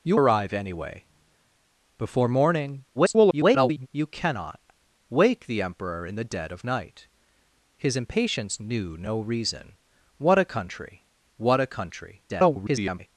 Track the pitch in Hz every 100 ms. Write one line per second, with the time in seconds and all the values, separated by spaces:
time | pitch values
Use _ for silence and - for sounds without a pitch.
0 | 165 208 131 110 98 101 98 85 73 95
1 | _ _ _ _ _ _ _ _ _ _
2 | 113 131 123 127 151 165 139 139 _ 123
3 | 175 220 214 147 170 262 254 151 127 143
4 | 151 - 175 117 78 - _ _ _ _
5 | _ 127 220 240 - 110 92 87 92 85
6 | 85 104 117 95 80 90 123 127 76 -
7 | _ _ _ _ _ _ _ _ 143 123
8 | 120 220 240 - 101 - 107 120 90 80
9 | 98 110 107 117 110 - - _ _ _
10 | _ _ 147 190 180 - 90 - 76 98
11 | _ _ _ - 113 131 131 - 87 -
12 | 85 - _ 92 180 131 95 127 98 90
13 | -